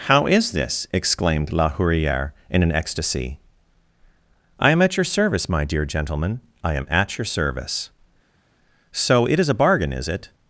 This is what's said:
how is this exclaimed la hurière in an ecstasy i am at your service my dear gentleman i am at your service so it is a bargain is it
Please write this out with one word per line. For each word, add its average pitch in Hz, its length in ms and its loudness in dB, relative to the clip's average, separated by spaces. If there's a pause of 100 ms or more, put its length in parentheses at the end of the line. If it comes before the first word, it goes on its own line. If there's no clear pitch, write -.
how 143 200 4
is 202 260 2
this - 400 -4
exclaimed 80 600 0
la 80 200 2
hurière 76 600 0 (180)
in 90 140 2
an 85 80 4
ecstasy 71 680 -4 (1200)
i 135 120 4
am 165 100 4
at 185 160 2
your 185 60 0
service 196 440 0
my 78 160 0
dear 76 220 -2
gentleman 78 560 -4 (220)
i 82 100 -2
am 71 160 -4
at 90 300 0
your 120 60 -4
service 65 680 -4 (1000)
so 123 360 2
it 156 120 2
is 175 120 2
a 127 40 2
bargain 110 380 2
is 65 160 -6
it 85 220 -6 (180)